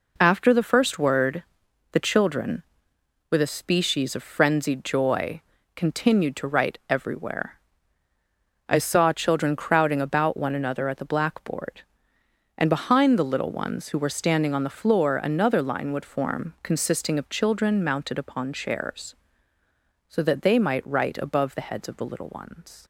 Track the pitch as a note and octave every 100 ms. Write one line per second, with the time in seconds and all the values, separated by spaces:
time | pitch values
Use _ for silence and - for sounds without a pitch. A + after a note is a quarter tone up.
0 | _ _ F3 F#3+ B3 A#3+ - A3+ F3 -
1 | C#3+ C3+ C3 E3 _ _ _ _ _ -
2 | - G#3+ G3 C3 A2+ - _ _ _ _
3 | _ _ _ D#3+ D3 - - F3 E3+ D3
4 | C3 - - - D3+ D3+ D3 C3 - C#3
5 | C3 B2 - E3 _ _ _ - E3 -
6 | A#3+ A3 D3+ B2+ C#3 C#3+ C3 - - C3+
7 | - - - - - - _ _ _ _
8 | _ _ _ _ _ _ - D3+ - F3
9 | E3 D#3 - E3 D3+ D3 - E3 D#3 C#3+
10 | C#3 D3+ D#3 - C#3+ C#3 C3+ C3 C3+ C3+
11 | C#3 D3+ D#3 - - - - - _ _
12 | _ _ _ _ _ - D#3+ D#3 - B3+
13 | C#4 A3+ C3+ C3 - - - - - D#3
14 | C#3+ - E3+ D#3+ D3+ C#3 C3+ - A3 G#3
15 | D3 C3+ - D3+ G3 G#3+ C3+ - C#3+ C#3+
16 | - - C#3 - E3 - - D#3+ - D#3+
17 | - D3+ - - A3 G#3 G#3+ G#3 E3 C#3
18 | - - - B2+ C3 C#3+ - A#2+ - -
19 | - _ _ _ _ _ _ _ _ _
20 | _ - D#3 C#3 F#3+ A#3+ F3+ C3 - C#3
21 | B2+ - D3 C#3+ C#3 - - A2 - -
22 | A#2+ - - - - - - -